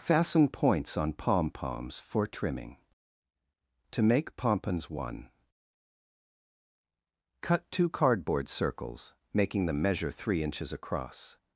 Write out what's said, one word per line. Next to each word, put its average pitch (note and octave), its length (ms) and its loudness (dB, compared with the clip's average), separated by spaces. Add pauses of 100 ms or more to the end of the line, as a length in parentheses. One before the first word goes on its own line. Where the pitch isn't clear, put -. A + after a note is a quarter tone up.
Fasten D#3+ 480 4
points F#2+ 480 2
on D2+ 160 2
pom F2 380 2
poms B1+ 480 -8
for - 260 -2
trimming. B1 520 -6 (1120)
To - 100 -2
Make A2+ 340 2
Pompons G2 540 -2
one. A#1+ 400 -8 (2000)
Cut - 280 0
two F3 180 2
cardboard F#2 640 2
circles, B1 640 -4 (180)
making G2+ 360 2
them D2+ 160 0
measure F2 260 0
three E2+ 320 -2
inches D2+ 320 -4
across. - 640 -8 (180)